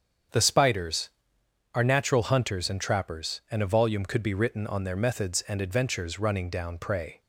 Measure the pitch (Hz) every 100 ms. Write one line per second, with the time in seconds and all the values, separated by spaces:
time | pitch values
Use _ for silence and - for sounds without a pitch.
0 | _ _ _ 120 - - 139 104 85 -
1 | - _ _ _ _ _ _ 123 120 139
2 | - 131 - 131 117 95 - 95 - 104
3 | - 80 80 - _ 110 98 110 117 101
4 | 98 117 107 95 117 107 107 101 95 92
5 | 120 - 98 87 - 101 95 110 127 -
6 | 85 85 107 98 87 90 87 87 - 95
7 | 78 -